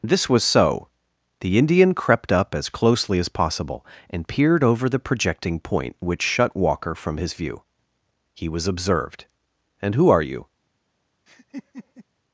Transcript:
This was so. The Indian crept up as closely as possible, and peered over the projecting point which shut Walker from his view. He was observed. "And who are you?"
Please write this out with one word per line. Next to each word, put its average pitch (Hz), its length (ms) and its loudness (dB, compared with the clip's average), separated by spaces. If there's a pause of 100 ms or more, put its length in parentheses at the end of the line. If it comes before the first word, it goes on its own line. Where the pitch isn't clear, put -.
This 175 240 0
was 120 160 4
so. 85 440 2 (540)
The 95 180 2
Indian 180 340 4
crept - 380 0
up 95 240 0
as 73 140 -6
closely 113 500 0
as 85 100 -2
possible, 78 560 -4 (240)
and 82 180 -8
peered 151 360 2
over 120 260 2
the 127 100 -2
projecting 87 600 -4
point 67 400 -4
which 87 240 -4
shut - 320 0
Walker 82 400 -2
from 80 220 -6
his 85 160 -6
view. 71 280 -10 (720)
He 82 160 -8
was 80 180 -4
observed. 90 580 -2 (540)
"And 101 140 -4
who 156 160 4
are 90 120 6
you?" 65 260 -8 (1900)